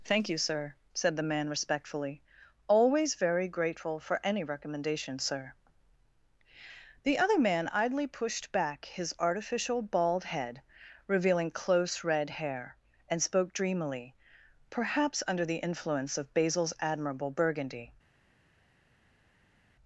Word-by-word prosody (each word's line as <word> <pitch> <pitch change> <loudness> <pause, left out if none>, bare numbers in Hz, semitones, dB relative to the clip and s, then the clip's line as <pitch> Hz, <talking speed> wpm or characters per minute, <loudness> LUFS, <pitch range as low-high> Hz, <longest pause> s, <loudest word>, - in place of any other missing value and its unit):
"Thank 205 0 +2
you, 165 - -1
sir," 150 -2 0 0.2
said 175 -3 +2
the 155 0 -1
man 150 -1 0
respectfully, 150 -1 -3 0.4
"always 260 +7 +6
very 180 0 +2
grateful 165 -2 -2
for 155 - -1
any 200 0 +1
recommendation, 145 -2 -4
sir." 135 0 -2 1.5
The 280 0 +3
other 390 +4 +6
man 175 - +4
idly 250 +9 +1
pushed 230 -4 -4
back 145 -1 -1
his 175 -3 -5
artificial 235 +7 0
bald 180 -3 +2
head, 120 -2 -5 0.4
revealing 185 -4 +3
close 175 +1 +1
red 155 -2 +1
hair, 135 -7 -6 0.3
and 165 0 0
spoke 185 +3 +3
dreamily, 150 -10 -2 0.6
perhaps 295 +5 +1
under 180 -3 +1
the 165 0 -2
influence 150 -5 -2
of 145 -2 -6
Basil's 165 +1 +2
admirable 145 -3 -2
Burgundy. 140 -6 -2
165 Hz, 120 wpm, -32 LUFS, 150-190 Hz, 1.5 s, always